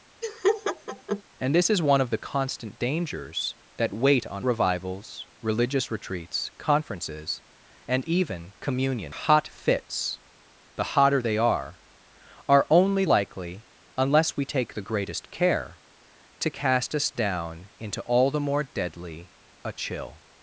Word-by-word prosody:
And 130 +4 0
this 175 0 +6
is 205 -6 +3
one 140 -2 +5
of 130 -2 -1
the 110 - +1
constant 135 -6 -4
dangers 150 +7 -2 0.2
that - - 0
wait 130 +3 +4
on 100 - -8
revivals, 95 -4 -1 0.2
religious 120 +4 0
retreats, 90 -7 -4
conferences, 95 - -1 0.5
and 130 +5 0
even 160 - -1
communion 130 - -2
hot 150 - +4
fits, - - -1 0.6
the - - 0
hotter 140 0 +5
they 115 -3 0
are, 115 +2 +1 0.7
are 140 0 +7
only 190 +4 +6
likely, 95 - 0 0.3
unless 145 +5 +4
we 140 - 0
take 130 -4 -2
the 105 - -5
greatest 100 0 -4
care, - - 0 0.6
to - - +1
cast 130 +1 +1
us 150 - +1
down 90 -4 -3
into 105 -3 -5
all 125 +3 +3
the 150 - -1
more 145 +1 0
deadly 85 - -7 0.3
a - - -4
chill. - - -7
125 Hz, 130 wpm, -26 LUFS, 100-140 Hz, 0.7 s, are